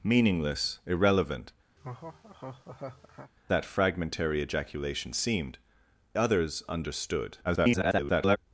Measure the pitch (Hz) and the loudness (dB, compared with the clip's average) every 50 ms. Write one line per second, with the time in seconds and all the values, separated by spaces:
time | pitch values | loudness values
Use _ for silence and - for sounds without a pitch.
0 | - 107 117 123 117 104 92 82 76 73 71 - - - - - _ 90 90 85 | 0 4 4 6 6 6 4 2 0 -2 -2 -2 -4 -6 -6 -10 _ -4 0 4
1 | 98 101 98 95 85 69 71 58 53 - _ _ _ _ _ _ - 131 120 - | 4 4 4 4 2 0 -4 -8 -10 -16 _ _ _ _ _ _ -14 -14 -14 -12
2 | 160 165 160 - _ 107 98 - 131 131 127 - _ - 135 - 143 131 123 - | -14 -16 -16 -18 _ -20 -18 -14 -14 -14 -14 -16 _ -18 -14 -12 -12 -14 -14 -16
3 | - _ - - - - _ _ _ _ 95 80 - - - - 95 95 85 90 | -20 _ -20 -20 -20 -20 _ _ _ _ 0 0 0 -2 0 2 2 2 2 -2
4 | 85 78 - - 85 78 76 73 73 71 - 76 71 - - 73 71 71 71 - | -6 -6 -4 -2 -2 0 0 -2 -2 -2 -4 -4 -4 -4 -8 -6 -6 -4 -4 -6
5 | - 62 - - - 120 113 92 73 65 - - _ _ _ _ _ _ _ _ | -8 -8 -6 -4 -2 -2 -2 -2 -2 -6 -10 -16 _ _ _ _ _ _ _ _
6 | _ _ _ 104 117 113 107 90 82 78 76 - - - 85 82 76 71 - - | _ _ _ 0 2 4 4 2 2 0 -4 -10 -8 -6 -6 -4 -4 -6 -6 -8
7 | - - 92 73 57 50 - - - 87 87 - 82 123 117 95 87 87 - 95 | -6 -4 -2 -4 -4 -6 -10 -6 -2 -2 2 4 4 4 4 2 0 2 0 0
8 | 71 71 87 80 78 98 101 - _ _ | 0 2 0 2 4 2 2 2 _ _